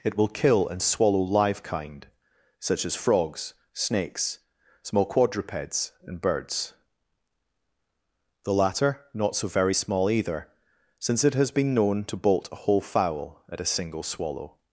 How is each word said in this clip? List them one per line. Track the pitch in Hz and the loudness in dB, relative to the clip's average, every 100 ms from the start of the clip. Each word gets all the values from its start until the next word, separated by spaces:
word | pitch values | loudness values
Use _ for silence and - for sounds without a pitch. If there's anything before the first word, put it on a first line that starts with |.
It | 110 101 | -2 0
will | 107 | 0
kill | - 147 110 87 | 2 4 4 2
and | 90 | 0
swallow | - - 107 98 | -2 4 4 4
live | 92 104 104 101 | 2 2 2 0
kind | - 80 76 73 - _ _ _ _ _ | -6 -8 -8 -14 -20 _ _ _ _ _
such | - 92 | -2 -2
as | 87 - | -2 -2
frogs, | - 101 80 - - _ _ | 2 2 2 -6 -14 _ _
snakes, | - - 104 87 - - - _ _ _ _ | -8 -2 -2 -2 -6 -8 -8 _ _ _ _
small | - 104 98 | -2 0 2
quadrupeds, | - 123 104 - 78 73 - - _ - | 2 2 0 -6 -8 -6 -6 -8 _ -14
and | 85 | -4
birds | 92 73 65 - - _ _ _ _ _ _ _ _ _ _ _ _ _ _ _ _ _ | -2 -2 -4 -8 -10 _ _ _ _ _ _ _ _ _ _ _ _ _ _ _ _ _
the | - | -2
latter | 98 95 - 139 139 _ | 2 2 2 0 -2 _
not | 107 104 - | -2 -2 -2
so | 98 | -2
very | 98 95 | 2 2
small | 95 - 95 95 | 0 0 0 2
either: | 113 - 78 - _ _ _ _ _ | 2 0 -6 -8 _ _ _ _ _
since | - 117 | -2 2
it | 143 | 2
has | 127 135 | 2 2
been | 139 139 | 2 2
known | 123 101 101 | 2 2 0
to | 104 98 | -4 0
bolt | 104 92 - | 2 2 -2
a | - | -6
whole | - 101 | 2 0
fowl | - 110 90 76 71 - - | 2 0 0 -4 -10 -14 -14
at | 85 | -8
a | |
single | 85 - 85 80 | -4 -4 -6 -8
"swallow." | - - 80 69 73 _ _ | -10 -6 -6 -6 -12 _ _